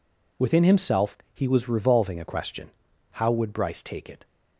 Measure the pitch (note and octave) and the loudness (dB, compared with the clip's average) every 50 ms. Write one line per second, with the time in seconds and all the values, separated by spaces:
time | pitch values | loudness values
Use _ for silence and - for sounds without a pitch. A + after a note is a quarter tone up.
0 | _ _ _ _ _ _ _ _ C3 A2+ - E3+ E3+ F3+ G3 F#3+ - - A#2 F#2+ | _ _ _ _ _ _ _ _ -2 2 2 4 4 4 4 4 4 2 2 0
1 | G#2 G#2+ - _ _ _ _ - C3+ B2+ C3 B2 A#2 A#2+ A#2 A2 G2 C3 B2 A#2 | 0 -2 -4 _ _ _ _ -6 -2 2 2 0 2 0 -4 0 2 4 4 4
2 | G#2 F#2+ F2+ E2+ E2 - - E2+ - - - - - - _ _ _ _ _ _ | 2 0 -6 -10 -10 -6 -8 -8 -8 -8 -12 -14 -16 -16 _ _ _ _ _ _
3 | _ _ _ - A#2 A#2 A#2+ A2+ A2+ G#2+ G#2 A2+ G2+ E2 E2+ - - - - D#2+ | _ _ _ -2 -2 0 0 0 -4 -4 -4 -4 -4 -4 -4 -8 -10 -10 -12 -12
4 | _ - - _ - _ _ _ _ _ _ | _ -14 -20 _ -20 _ _ _ _ _ _